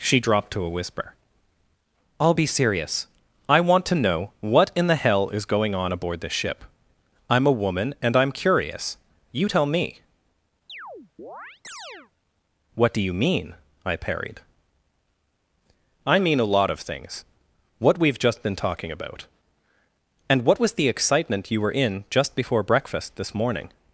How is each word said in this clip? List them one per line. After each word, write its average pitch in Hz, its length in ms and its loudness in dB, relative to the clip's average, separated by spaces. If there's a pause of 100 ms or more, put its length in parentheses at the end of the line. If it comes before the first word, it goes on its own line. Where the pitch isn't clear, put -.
She - 180 2
dropped 107 340 0
to 98 100 -4
a 85 60 -4
whisper. - 440 -8 (1040)
"I'll 165 140 4
be 165 140 2
serious. 101 640 -2 (420)
I 151 100 8
want 180 280 4
to 165 160 2
know 90 360 0
what 127 340 2
in 175 140 0
the 160 140 2
hell 101 260 2
is 104 260 -4
going 104 220 2
on 92 160 -2
aboard 87 300 -4
this 80 100 -8
ship. - 320 -6 (680)
I'm 127 160 4
a 131 140 4
woman, 98 420 -2
and 120 140 0
I'm 135 160 4
curious. 120 680 -2 (360)
You 131 160 -2
tell 156 160 2
me." 156 340 -4 (2750)
"What 113 180 2
do 107 80 0
you 92 100 -2
mean?" 98 440 -2 (280)
I 87 120 -2
parried. - 460 -8 (1600)
"I 165 140 4
mean 160 180 2
a 107 140 2
lot 98 180 4
of 78 80 -4
things. - 460 -12 (560)
What 151 180 4
we've 151 220 2
just 117 240 0
been 101 120 -2
talking 85 360 -6
about. 85 340 -14 (1000)
And 127 180 2
what 190 140 4
was 240 140 0
the 151 140 2
excitement 117 640 0
you 110 100 0
were 104 140 0
in 101 360 -2
just - 260 0
before 117 260 0
breakfast - 540 -2
this - 180 -8
morning?" 107 380 -4 (220)